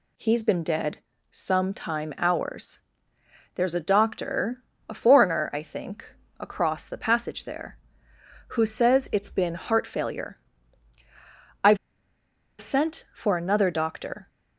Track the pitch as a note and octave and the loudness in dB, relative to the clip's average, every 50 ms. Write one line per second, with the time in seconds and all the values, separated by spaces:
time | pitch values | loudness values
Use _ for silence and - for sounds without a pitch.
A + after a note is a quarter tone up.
0 | _ _ _ _ - A3 A3+ A#3 A3 - F#3 F3 D#3+ - D#3 D#3+ D#3+ D#3 - - | _ _ _ _ 0 0 2 2 4 2 2 2 0 -2 -2 0 -2 -4 -4 -6
1 | _ _ _ _ _ _ - - - - F#3+ F#3 F#3 F#3+ G3 - - F3+ D#3+ D3+ | _ _ _ _ _ _ -14 -10 -2 0 0 2 2 -2 -4 -6 -6 -6 -4 -4
2 | D#3 D#3 - - - F3 F3+ D#3 - - - - - - - - _ _ _ _ | -4 -6 -4 -2 0 0 2 0 -2 -4 -6 -8 -8 -8 -8 -10 _ _ _ _
3 | _ _ _ _ _ _ _ - _ _ _ - F#3 F3 D#3+ F3 D#3+ - F#3+ G#3 | _ _ _ _ _ _ _ -20 _ _ _ -2 0 0 0 -2 2 4 4 4
4 | A3 A3 A3 - - - - - F#3 A3+ B3 - _ _ _ _ _ - A3 - | 4 2 0 -8 -6 -4 -2 -2 -2 -2 -4 -8 _ _ _ _ _ -14 -14 0
5 | - - C#4+ C#4 G#3 F3+ E3 D#3 D3+ - - D3+ D#3 - - - B2+ B2+ G#3+ - | 6 8 8 8 8 6 2 -2 -2 -4 -6 -8 -10 -8 -10 -8 -8 -8 -10 -12
6 | - - - - _ _ _ _ - - - - F3+ D#3 D#3 - - - - - | -14 -20 -20 -20 _ _ _ _ -12 -12 -2 -2 0 0 0 -4 -8 -10 -10 -6
7 | - - A3+ A#3 - - - - - - - - - - - - _ _ _ _ | 0 0 0 2 0 -6 -6 -8 -10 -8 -10 -8 -10 -12 -14 -18 _ _ _ _
8 | _ _ - _ - - - - - - - A#3 A3 G#3+ - - A#3+ A#3+ B3+ C4+ | _ _ -20 _ -20 -20 -20 -20 -16 -4 0 2 2 2 2 2 4 4 4 4
9 | C4 - - G3 - - - - F3+ E3+ E3 D#3+ - - A3 A3 G#3+ - - D#3+ | 2 0 -2 -2 -2 -2 -2 -2 -2 -2 -2 -6 -2 0 0 0 0 -2 -6 -4
10 | C#3 A#2 - - - - - _ _ _ _ _ _ _ _ _ _ _ _ - | -4 -4 -4 -6 -8 -10 -12 _ _ _ _ _ _ _ _ _ _ _ _ -20
11 | _ _ _ - - - - - - - _ _ - G#2+ G#2+ - _ _ _ _ | _ _ _ -20 -20 -20 -20 -20 -20 -20 _ _ 4 4 4 4 _ _ _ _
12 | _ _ _ _ _ _ _ _ _ _ _ - - - - C4+ D#4 D#4+ D#4+ - | _ _ _ _ _ _ _ _ _ _ _ -6 -4 0 0 0 0 -2 -4 -10
13 | - _ _ - - A3 F3+ E3+ E3+ F3+ G3+ G#3 G3+ F#3 E3 E3 D#3+ D#3+ - - | -14 _ _ -4 -2 0 0 0 0 0 2 2 2 2 2 -2 -4 -4 -6 -8
14 | - - - G#3 F#3 _ _ _ _ _ _ | -10 -10 -10 -10 -14 _ _ _ _ _ _